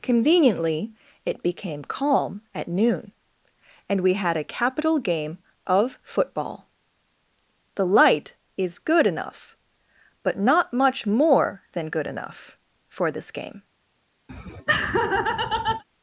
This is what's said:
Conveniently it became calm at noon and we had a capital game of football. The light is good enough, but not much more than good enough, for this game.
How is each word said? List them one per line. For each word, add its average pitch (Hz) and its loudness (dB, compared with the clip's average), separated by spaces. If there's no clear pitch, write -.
Conveniently 226 2
it - -4
became 170 -4
calm 196 -2
at 175 -6
noon 196 0
and 196 0
we 185 4
had 185 0
a 151 -2
capital 302 0
game 165 -4
of 196 2
football. - -4
The 196 0
light 196 4
is 180 -2
good 311 2
enough, - -4
but - -2
not 269 2
much 254 0
more 226 2
than 160 -6
good 156 -2
enough, - -12
for 165 -2
this - -6
game. - -12